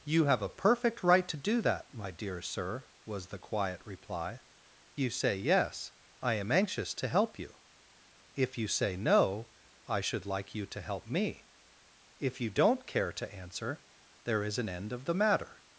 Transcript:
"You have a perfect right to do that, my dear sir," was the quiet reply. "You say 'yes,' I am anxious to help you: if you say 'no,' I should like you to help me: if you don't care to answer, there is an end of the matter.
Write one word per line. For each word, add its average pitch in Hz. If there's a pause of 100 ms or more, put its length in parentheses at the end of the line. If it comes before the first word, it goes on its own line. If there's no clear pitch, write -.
"You 156
have 127
a 98
perfect 233
right 180
to -
do 214
that, 107
my 104
dear 92
sir," 104 (180)
was 98
the 98
quiet 95
reply. 95 (580)
"You 131
say 113
'yes,' 123 (280)
I 123
am 104
anxious 165
to -
help 190
you: 78 (800)
if 131
you 110
say 98
'no,' 113 (360)
I 110
should 98
like 98
you 104
to -
help 95
me: 156 (680)
if 135
you 113
don't 202
care 95
to -
answer, 98 (400)
there 110
is 104
an 113
end 92
of 123
the 165
matter. 202 (160)